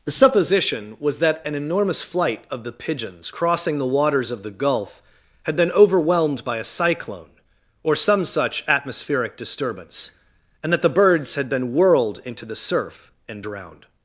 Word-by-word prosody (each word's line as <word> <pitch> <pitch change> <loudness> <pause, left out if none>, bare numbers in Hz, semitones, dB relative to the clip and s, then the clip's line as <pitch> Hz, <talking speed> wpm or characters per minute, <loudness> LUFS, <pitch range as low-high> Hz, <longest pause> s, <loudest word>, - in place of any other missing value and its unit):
The - - -3
supposition 190 - +4
was 145 -1 -3
that 160 -1 +1
an 150 - -5
enormous 170 +6 -1
flight 170 -11 -3
of 120 - -9
the 120 - -9
pigeons 110 - -7
crossing 170 -3 0
the 135 - -3
waters 140 -2 0
of 110 -5 -9
the 105 - -9
Gulf 105 -1 -4 0.4
had 155 - -4
been 175 0 +1
overwhelmed 170 - +3
by 120 -2 -4
a 110 - -6
cyclone, 165 - 0 0.6
or 155 -1 +1
some 205 -3 +5
such - - 0
atmospheric - - -1
disturbance, - - -5 0.5
and 155 - -4
that 175 - +1
the 170 - +3
birds 175 -7 +3
had 140 -3 -4
been 125 -2 -3
whirled 175 - +2
into 120 -2 -12
the 110 -1 -10
surf - - -1 0.2
and 105 -2 -13
drowned. 100 -7 -13
145 Hz, 165 wpm, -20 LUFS, 115-170 Hz, 0.6 s, some